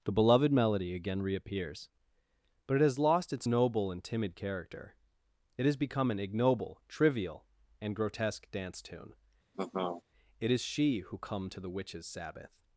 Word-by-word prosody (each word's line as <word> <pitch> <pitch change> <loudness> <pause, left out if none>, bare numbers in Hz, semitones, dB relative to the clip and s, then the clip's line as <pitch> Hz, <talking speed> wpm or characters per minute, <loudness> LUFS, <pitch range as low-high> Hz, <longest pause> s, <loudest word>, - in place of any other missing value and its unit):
The - - -2
beloved 120 +7 +7
melody 105 -9 +3
again 95 +2 -4
reappears; 95 -1 -5 0.8
but 135 - +1
it 140 - +4
has 145 -4 +5
lost 160 +4 +4
its 125 -3 -3
noble 120 -4 +3
and 90 0 -9
timid 105 -6 -3
character; 95 -4 -8 0.6
it 125 - -2
has 145 0 +4
become 135 -2 0
an 100 - -2
ignoble, 115 +5 +1
trivial, 135 - +1 0.3
and 105 -1 -4
grotesque 110 0 -3
dance 95 -3 -7
tune: - - -15 1.2
it 115 +2 +1
is 125 -2 +3
she 150 -8 +1
who 90 - -11
come 100 -3 -6
to 95 - -11
the 95 -1 -9
witches' 90 -3 -8
Sabbath.... - - -11
110 Hz, 155 wpm, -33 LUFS, 95-130 Hz, 1.2 s, beloved